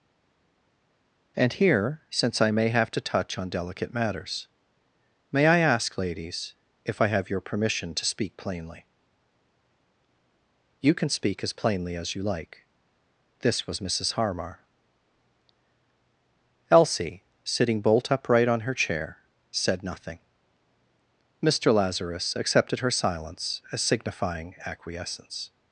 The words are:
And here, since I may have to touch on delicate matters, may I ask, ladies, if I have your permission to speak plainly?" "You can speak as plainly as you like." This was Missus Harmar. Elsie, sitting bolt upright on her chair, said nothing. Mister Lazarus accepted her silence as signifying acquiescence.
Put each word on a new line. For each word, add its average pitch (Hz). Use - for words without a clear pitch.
And 123
here, 147
since -
I 107
may 113
have 113
to -
touch -
on 92
delicate 87
matters, 110
may 139
I 165
ask, 143
ladies, 87
if -
I 110
have 101
your 95
permission 104
to -
speak -
plainly?" 85
"You 139
can 151
speak -
as 101
plainly 90
as 85
you 98
like." 87
This -
was 98
Missus 92
Harmar. 90
Elsie, 147
sitting 113
bolt 110
upright 120
on 117
her 127
chair, -
said 90
nothing. 85
Mister 147
Lazarus 92
accepted -
her 127
silence 85
as 120
signifying 90
acquiescence. -